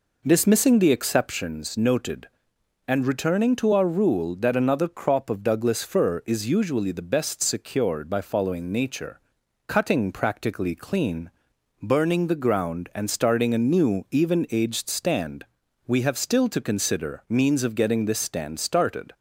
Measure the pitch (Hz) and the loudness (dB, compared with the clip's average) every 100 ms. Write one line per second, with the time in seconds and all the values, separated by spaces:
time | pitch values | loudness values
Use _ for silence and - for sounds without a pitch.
0 | _ _ 131 165 - 208 269 233 180 120 | _ _ 4 4 6 6 6 6 6 4
1 | - 135 - - 85 78 76 - 117 123 | 2 0 0 -6 -6 -6 -6 0 2 2
2 | - 69 - _ _ _ _ _ - 131 | -2 -8 -10 _ _ _ _ _ -4 0
3 | 127 131 160 190 233 247 214 202 185 165 | 0 -2 0 0 2 2 2 2 2 2
4 | 208 95 82 90 120 127 127 139 170 - | 2 0 -2 0 0 2 0 0 -2 -2
5 | - 135 - 101 104 110 117 113 - 196 | 0 0 0 -2 0 0 0 -2 -2 0
6 | 117 85 - 113 107 190 190 127 98 87 | 0 -2 -4 -4 0 0 0 -2 -2 -6
7 | 87 139 156 - - 113 - 139 107 78 | -2 -2 -2 -4 -4 -4 -4 0 0 -2
8 | 76 98 - 107 95 87 87 107 131 - | -4 -4 -2 -2 0 -2 -4 -2 -4 -6
9 | - - _ _ _ _ - 208 220 170 | -12 -14 _ _ _ _ -2 0 2 0
10 | 98 - 113 - 117 - 92 82 - 196 | 0 -2 -2 -2 -6 -2 -4 -4 -4 -2
11 | 123 82 87 _ _ _ _ _ 104 139 | 0 -4 -10 _ _ _ _ _ 0 2
12 | 160 175 170 156 123 101 87 85 87 107 | 2 0 0 0 2 2 0 -6 -8 -6
13 | 107 - 120 117 120 117 120 180 139 98 | -6 0 2 2 2 2 2 4 2 0
14 | - 135 165 175 156 113 117 113 - - | 0 0 2 0 0 0 0 -4 -6 -4
15 | 180 135 78 71 - _ _ _ - 127 | -2 -2 -4 -10 -16 _ _ _ -2 0
16 | 131 127 - 247 254 - 117 101 - 92 | 0 -2 0 0 2 -2 -2 -2 -2 -2
17 | 78 67 _ 120 135 143 123 110 110 113 | -4 -10 _ 0 2 2 0 0 0 2
18 | 107 110 - 90 76 80 - 175 139 - | 0 -2 -4 -6 -8 -8 -2 0 0 -4
19 | - _ | -14 _